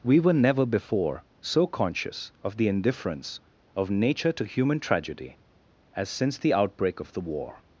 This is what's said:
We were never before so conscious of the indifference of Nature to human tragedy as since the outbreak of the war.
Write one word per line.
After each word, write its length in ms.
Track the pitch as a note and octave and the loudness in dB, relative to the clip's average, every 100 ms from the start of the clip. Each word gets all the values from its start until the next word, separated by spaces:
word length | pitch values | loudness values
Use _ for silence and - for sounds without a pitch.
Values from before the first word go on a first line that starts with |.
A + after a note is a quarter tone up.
We 160 | A#2+ D3+ | 6 6
were 140 | E3+ | 6
never 320 | D#3+ B2 C3+ | 6 4 4
before 580 | B2+ G#2+ - G#2+ E2 C2+ _ _ | 2 0 0 0 0 -4 _ _
so 260 | - D3+ F3+ | -2 2 2
conscious 640 | - F#2+ - - - - _ | 0 -2 -2 -8 -12 -16 _
of 140 | G2+ G#2+ | -8 0
the 100 | A2 | 0
indifference 720 | G2 F#2+ - G2 D2 - - _ _ _ | 2 0 -2 -6 -6 -12 -16 _ _ _
of 160 | - F#2+ | -4 -2
Nature 400 | G2+ A#2 D3 E3 | 0 0 0 -2
to 140 | - | -2
human 340 | - - C3 D3+ | -4 -2 0 -2
tragedy 580 | - F2+ D#2 D2 C2 - _ _ _ _ _ | 0 0 0 -12 -14 -18 _ _ _ _ _
as 140 | - G2 | -8 -6
since 280 | - C3 C3 | -2 -2 0
the 160 | D#3+ | 0
outbreak 460 | G2 G2+ - F#2+ F2+ | 2 0 0 -2 -2
of 120 | F2 | -10
the 100 | - | -8
war. 400 | E2+ D2+ C2 - _ _ | -6 -6 -8 -14 _ _